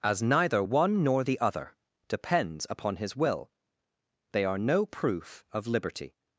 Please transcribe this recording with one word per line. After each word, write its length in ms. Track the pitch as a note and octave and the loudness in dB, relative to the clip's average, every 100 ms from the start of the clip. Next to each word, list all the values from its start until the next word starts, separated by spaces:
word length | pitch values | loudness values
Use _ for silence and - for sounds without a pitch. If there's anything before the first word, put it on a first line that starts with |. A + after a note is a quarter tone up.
As 200 | G#2+ G2+ | 0 0
neither 400 | A2+ D3 F3 A2+ | 4 4 4 2
one 420 | G2 C3+ F#3 G#3 | 2 2 4 4
nor 220 | C#3+ C3 C3 | 2 2 0
the 120 | C3 | 0
other 360 | A2+ D#2 - _ _ _ _ | 0 0 -10 _ _ _ _
depends 580 | - - F3 F#2 D#2+ - | -6 0 0 0 -6 -10
upon 260 | - G#2+ G2 | -4 -4 -4
his 200 | G#2 B2+ | -6 0
will, 320 | D3+ E2+ - _ _ _ _ _ _ _ _ | 0 0 -8 _ _ _ _ _ _ _ _
they 140 | G#2 F#2+ | -2 0
are 120 | F#2+ | 0
no 280 | A2+ F3+ G#3 | 2 0 0
proof 580 | - C#3+ F2 - - _ | -2 -2 -2 -6 -20 _
of 160 | A2 G#2+ | -8 -2
liberty. 460 | A#2 F2+ - C#2 _ _ | -2 -2 -8 -14 _ _